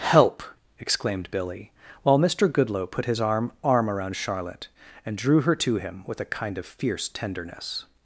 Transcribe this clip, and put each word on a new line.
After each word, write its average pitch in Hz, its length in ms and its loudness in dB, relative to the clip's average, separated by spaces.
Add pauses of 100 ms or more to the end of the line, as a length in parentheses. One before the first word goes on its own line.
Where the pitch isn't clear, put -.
"Help!" - 400 6 (380)
exclaimed 95 500 -4
Billy, 95 420 -6 (300)
while 139 160 6
Mister 175 300 4
Goodloe 107 420 0
put - 160 -6
his 113 160 0
arm 110 300 0 (120)
arm 123 240 4
around 98 280 -4
Charlotte 92 520 -6 (380)
and 110 100 -6
drew 135 260 4
her 160 160 2
to 123 180 0
him 95 320 -6
with - 120 -8
a - 160 -8
kind 101 220 -6
of 90 80 -8
fierce - 420 -4
tenderness. - 760 -8 (200)